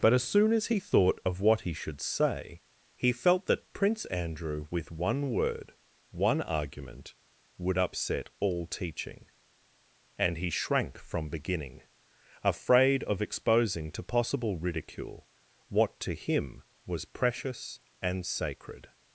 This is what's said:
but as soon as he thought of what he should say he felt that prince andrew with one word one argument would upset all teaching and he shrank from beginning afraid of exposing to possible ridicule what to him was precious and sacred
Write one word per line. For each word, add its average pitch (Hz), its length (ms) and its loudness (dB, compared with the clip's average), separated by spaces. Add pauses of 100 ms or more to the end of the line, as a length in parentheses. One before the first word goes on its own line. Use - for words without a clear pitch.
but 113 120 6
as 127 100 4
soon 214 280 4
as 226 160 2
he 220 120 0
thought 95 480 4
of 92 160 -2
what 107 200 6
he 85 120 -2
should 78 260 -8
say 98 640 -2 (320)
he 123 180 0
felt 180 360 2
that - 260 0
prince 214 340 0
andrew 80 640 -4
with 85 220 -2
one 117 400 -2
word 65 420 -2 (380)
one 107 300 2
argument 69 720 -6 (440)
would 90 200 0
upset 82 500 -2 (120)
all 87 260 0
teaching - 600 -8 (920)
and 87 180 0
he 87 140 -2
shrank 123 480 -2
from 78 320 -4
beginning 76 520 -4 (600)
afraid 131 600 4
of 98 180 0
exposing 107 720 0
to 90 120 -8
possible 120 540 0
ridicule 78 680 -6 (420)
what 104 320 2
to 90 120 -4
him 80 480 -4 (240)
was 85 200 -4
precious - 720 -4 (220)
and 92 240 -2
sacred - 640 -6 (240)